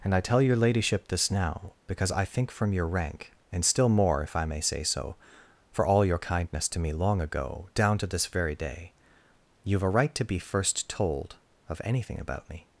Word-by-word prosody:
And 95 0 +1
I 95 - +4
tell 120 +6 +3
your 130 -2 +5
ladyship 115 -3 +2
this 90 -1 +3
now, 95 -5 -3
because 95 -1 -1
I 95 +2 0
think 125 +6 -2
from 110 -5 -2
your 90 -3 0
rank, 85 -3 -5 0.2
and 90 - -4
still 120 - +6
more, 95 -9 +4
if 75 - -11
I 80 -1 0
may 75 -1 -6
say - - 0
so, - - -1 0.6
for - - +1
all 100 +1 +6
your 90 -3 +2
kindness 85 -3 -2
to - - -4
me 80 -2 -2
long 95 +5 0
ago, 85 +3 -6
down 105 -2 +4
to 100 - -3
this 90 -2 +1
very 85 -4 -2
day, 85 +2 -9 0.7
you've 100 0 0
a 95 - +3
right 125 +9 +3
to - - -1
be 95 -4 -3
first 95 +2 0
told - - -3 0.3
of - - -7
anything 115 +1 -3
about - - -9
me. - - -15
95 Hz, 210 wpm, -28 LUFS, 85-105 Hz, 0.7 s, still